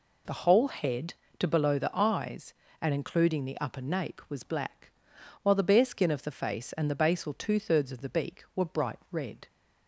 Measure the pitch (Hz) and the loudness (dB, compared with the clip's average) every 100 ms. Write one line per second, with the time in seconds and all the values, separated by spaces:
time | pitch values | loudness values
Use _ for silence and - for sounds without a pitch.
0 | _ _ - 160 - 190 269 - 143 123 | _ _ -10 -2 4 4 4 -2 -4 -2
1 | 165 - _ _ 160 160 147 143 - - | -6 -12 _ _ 0 2 2 0 -2 0
2 | 214 180 - 123 - _ _ _ 156 143 | 0 0 -4 -10 -14 _ _ _ -2 -2
3 | 135 170 170 151 135 - 139 - 131 185 | 0 2 2 2 -4 -4 -6 -6 -4 -4
4 | 156 - - 139 - 156 135 _ - _ | -4 -10 -10 -12 -4 -4 -4 _ -20 _
5 | _ - - - 202 196 180 208 254 - | _ -20 -20 -2 2 2 6 6 4 2
6 | 175 147 - - 113 101 - - 151 139 | 0 2 -4 -4 -4 -4 -6 -4 -2 2
7 | 156 175 160 - - 214 - 160 131 131 | 2 2 -4 -6 -2 -2 2 2 2 -8
8 | 135 170 127 - - - 170 - 120 - | -4 -4 -4 -10 -10 -4 -2 0 -2 -4
9 | _ 165 123 - - _ _ _ | _ -6 -6 -10 -20 _ _ _